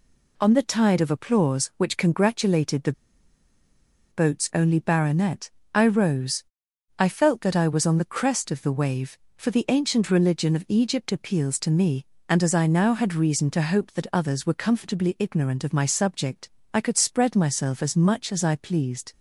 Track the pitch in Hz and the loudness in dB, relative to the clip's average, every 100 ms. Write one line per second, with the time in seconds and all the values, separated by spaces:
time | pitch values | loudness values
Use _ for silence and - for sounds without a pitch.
0 | _ _ _ _ 208 240 - 220 220 180 | _ _ _ _ 4 4 2 2 4 4
1 | 151 151 - 233 147 135 - _ 196 - | 0 -2 0 2 2 0 -6 _ -4 0
2 | 180 160 208 - 208 170 147 143 147 139 | 0 2 0 2 0 0 0 -2 -2 -6
3 | _ _ _ _ _ _ _ _ _ _ | _ _ _ _ _ _ _ _ _ _
4 | _ - 160 143 - 170 165 160 - 165 | _ 0 0 0 -4 0 2 2 0 0
5 | 151 156 196 - - _ _ 208 226 208 | 2 0 -2 -4 -12 _ _ 2 2 4
6 | 185 135 131 - _ _ _ _ _ - | 0 0 -4 -8 _ _ _ _ _ -2
7 | 185 - 302 254 196 175 165 156 170 165 | -2 2 2 2 0 0 2 2 0 0
8 | 170 - 262 240 - 151 147 135 139 131 | -2 -2 -2 -2 -6 -4 -2 -2 -2 -2
9 | 131 - _ _ 247 233 - 269 285 240 | -6 -12 _ _ -2 -2 0 0 0 -2
10 | 190 185 180 165 160 160 - 208 240 262 | 2 4 4 2 0 -2 0 0 0 -4
11 | - 185 - 175 139 - - 156 185 135 | -4 -8 -4 -2 -2 -2 0 2 2 -2
12 | - - - 170 175 170 160 165 214 226 | -8 -20 -2 0 2 2 2 2 2 0
13 | 226 165 160 143 143 175 156 202 - - | -2 0 0 0 -2 -2 0 -2 -2 -8
14 | - 180 151 139 - 160 214 233 - 180 | -4 -4 -2 -2 -4 -4 -2 -2 -2 -2
15 | 180 - 208 165 135 131 147 147 143 - | -2 -2 -2 -2 -2 -2 -2 -2 -2 0
16 | 196 - 135 - - _ _ 220 226 - | -2 -2 -8 -8 -18 _ _ -4 -2 -2
17 | - - 247 214 156 - 135 135 151 170 | -2 0 2 2 0 0 -4 -2 -2 2
18 | 175 226 - 185 170 151 - 175 127 127 | 2 0 -4 -2 -2 -2 -2 -2 -2 -6
19 | - _ | -14 _